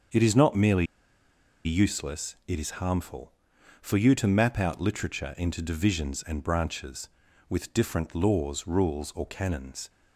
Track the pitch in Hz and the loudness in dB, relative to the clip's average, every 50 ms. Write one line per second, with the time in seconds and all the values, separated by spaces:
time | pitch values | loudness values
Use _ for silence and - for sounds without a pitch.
0 | _ _ - 110 113 113 104 127 151 - - 98 104 107 101 92 87 - _ _ | _ _ 2 4 4 6 8 8 6 6 6 4 4 6 6 4 2 0 _ _
1 | _ _ _ _ _ _ _ _ _ _ _ _ _ 82 82 90 101 - - - | _ _ _ _ _ _ _ _ _ _ _ _ _ -2 2 4 2 2 2 -4
2 | - 69 73 - - - - _ _ - 92 78 76 - - - 92 90 90 87 | -8 -8 -8 -8 -10 -12 -14 _ _ -6 -6 -6 -6 -8 -8 -6 -2 -2 -2 -2
3 | - - - 62 62 - _ _ _ _ _ _ _ - - _ _ - 107 101 | -2 -6 -14 -14 -14 -16 _ _ _ _ _ _ _ -20 -20 _ _ -2 0 4
4 | 104 131 139 - - 101 98 104 113 120 - 104 95 85 76 - 85 104 - - | 4 4 4 4 2 2 4 4 2 2 0 -2 -2 -2 -2 -2 -2 -4 -2 -2
5 | - 85 - - - 69 - - 87 87 82 - 82 82 82 78 90 107 92 82 | -8 -8 -6 -8 -10 -10 -8 -4 -4 -4 -4 -4 -6 -6 -4 0 0 0 0 0
6 | 76 69 67 - - - 78 73 71 85 85 85 82 78 - - - 67 65 - | -6 -6 -6 -8 -8 -8 -8 -6 -2 -2 0 0 0 -2 -6 -10 -12 -14 -14 -16
7 | - _ _ _ _ _ _ _ _ _ - 87 - - _ - 117 - - 85 | -18 _ _ _ _ _ _ _ _ _ -4 -4 -4 -2 _ 0 0 2 0 -4
8 | 80 - - 82 87 107 104 87 71 71 73 - - 85 85 95 95 82 71 73 | -4 -2 -2 0 2 2 2 2 -2 -4 -8 -10 -8 -2 0 2 2 2 0 -6
9 | 76 - - 85 76 - - - - 95 85 67 65 65 - - - - _ _ | -10 -10 -10 -10 -10 -10 -8 -6 -4 -4 -4 -6 -8 -14 -14 -16 -16 -16 _ _
10 | _ _ _ | _ _ _